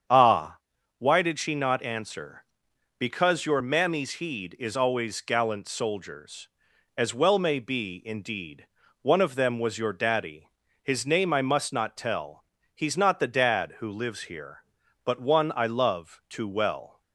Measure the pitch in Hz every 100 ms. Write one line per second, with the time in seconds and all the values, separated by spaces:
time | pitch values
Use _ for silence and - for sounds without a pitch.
0 | _ 127 120 92 80 - _ _ _ _
1 | 123 170 170 151 - 147 135 127 123 113
2 | 107 - 73 - _ _ _ _ _ _
3 | 123 - 180 170 151 139 123 151 180 160
4 | 135 - 170 120 90 - 117 131 127 123
5 | 117 - - 117 113 104 92 - 117 101
6 | 85 73 76 - - _ _ _ _ -
7 | 117 113 170 202 175 143 107 127 101 90
8 | 113 110 95 104 82 71 - _ _ _
9 | 123 175 180 127 127 117 117 110 110 92
10 | 113 113 90 78 _ _ _ _ - 127
11 | 127 165 185 143 131 143 - 131 110 -
12 | 120 95 73 78 _ _ _ _ 151 147
13 | 196 180 131 127 123 107 85 - 110 101
14 | 120 104 - 82 69 76 _ _ _ _
15 | - 123 127 156 156 123 113 117 123 90
16 | 85 - _ - 107 98 104 69 - _
17 | _